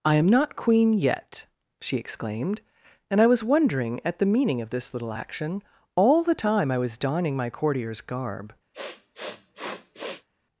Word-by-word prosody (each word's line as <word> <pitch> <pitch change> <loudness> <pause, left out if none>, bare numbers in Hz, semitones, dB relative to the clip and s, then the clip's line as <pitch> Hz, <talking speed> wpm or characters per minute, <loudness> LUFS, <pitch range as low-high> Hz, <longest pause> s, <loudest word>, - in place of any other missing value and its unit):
"I 155 0 +4
am 155 +3 +4
not 255 +8 +4
Queen 225 -1 +4
yet," 185 -11 -1 0.3
she - - -1
exclaimed; 120 - -5 0.5
and 200 +1 +4
I 225 - +9
was 240 -2 +4
wondering 215 - +2
at 170 +1 -3
the 200 - +3
meaning 205 - +2
of 110 - -9
this 125 +3 -6
little 120 -3 -6
action 155 - -6 0.3
all 275 - +6
the 335 -1 +3
time 210 - +1
I 130 - 0
was 125 -2 -2
donning 145 +3 -1
my 125 -2 -3
courtier's 120 -6 -3
garb. 115 -2 -8
155 Hz, 155 wpm, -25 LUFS, -, 0.5 s, I